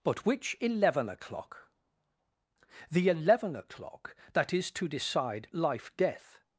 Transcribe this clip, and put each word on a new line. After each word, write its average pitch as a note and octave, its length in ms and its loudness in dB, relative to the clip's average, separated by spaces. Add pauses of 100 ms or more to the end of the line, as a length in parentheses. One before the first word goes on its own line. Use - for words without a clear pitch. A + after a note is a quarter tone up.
"But - 220 0
which C4+ 340 -2
eleven G3 500 2
o'clock?" - 600 -12 (1200)
"The F3+ 200 4
eleven F3 460 4
o'clock - 600 -14 (180)
that - 200 2
is F3+ 180 -2
to - 160 -4
decide B2+ 640 -2
life D3 440 -2
death! - 440 -2 (180)